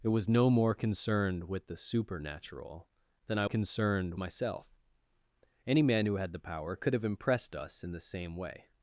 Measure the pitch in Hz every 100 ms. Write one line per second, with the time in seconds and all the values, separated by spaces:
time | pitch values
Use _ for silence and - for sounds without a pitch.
0 | 113 110 101 117 127 120 113 113 113 101
1 | - 104 98 90 82 95 - 85 - 117
2 | 104 87 73 73 - 65 71 80 - _
3 | _ _ - 107 101 107 101 - 107 98
4 | 90 87 92 - 120 - - _ _ _
5 | _ _ _ _ _ _ - 147 143 110
6 | 104 98 95 85 - 80 78 95 143 127
7 | 110 101 - 123 - 76 71 - 90 85
8 | - 92 87 85 90 - _ _